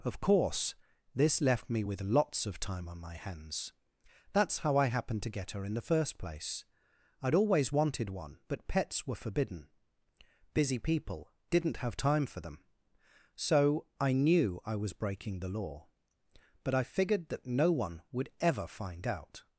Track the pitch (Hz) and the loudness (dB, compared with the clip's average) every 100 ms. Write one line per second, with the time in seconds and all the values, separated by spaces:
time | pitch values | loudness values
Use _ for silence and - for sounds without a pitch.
0 | 127 - - 196 101 - - - _ _ | -6 -2 4 4 4 -2 -6 -8 _ _
1 | _ 120 151 - 135 123 - 113 101 98 | _ 2 2 4 2 2 0 0 0 -2
2 | 98 127 - - - - - 90 85 85 | 2 2 2 -4 -6 -4 -4 -4 -6 -10
3 | 82 82 101 82 78 - - _ _ _ | -10 -8 -8 -10 -8 -10 -10 _ _ _
4 | - - - 202 196 - 156 139 131 117 | -20 -20 0 2 2 0 4 4 4 2
5 | - 110 117 101 92 101 98 113 - 160 | -2 -4 -4 -6 -6 -6 -2 -4 2 2
6 | 151 - 87 78 - - - _ _ _ | 2 -4 -8 -8 -10 -10 -14 _ _ _
7 | _ _ 131 160 208 170 127 143 156 - | _ _ 2 2 4 2 2 2 0 0
8 | 104 95 87 - _ 147 - 190 - - | -4 -6 -10 -14 _ -6 0 0 0 -6
9 | - 117 110 101 123 87 73 _ _ _ | -8 -8 -4 -2 -2 -6 -14 _ _ _
10 | _ _ - _ _ - 139 127 - 160 | _ _ -20 _ _ 0 0 0 0 -2
11 | - 80 76 _ _ 170 160 - 120 - | -2 -8 -10 _ _ 2 2 -2 -4 0
12 | 139 151 139 - 80 73 _ _ _ _ | 2 2 0 -6 -10 -14 _ _ _ _
13 | _ _ _ - - 151 143 151 - _ | _ _ _ -10 2 4 4 2 -4 _
14 | 139 131 147 175 110 87 - 107 104 - | 2 4 4 4 4 -2 -4 -4 -4 -4
15 | 104 98 110 92 92 104 87 76 - _ | -4 -4 -6 -4 -4 -4 -6 -8 -16 _
16 | _ _ _ - _ _ - 131 123 - | _ _ _ -20 _ _ -2 -2 0 -2
17 | 190 202 160 - 127 123 170 156 90 82 | 0 0 -2 -10 -2 2 4 2 -2 -6
18 | _ 123 131 _ 170 120 85 - 98 87 | _ -6 -6 _ 0 0 -6 -6 -8 -4
19 | 120 85 - - _ | -4 -4 -8 -20 _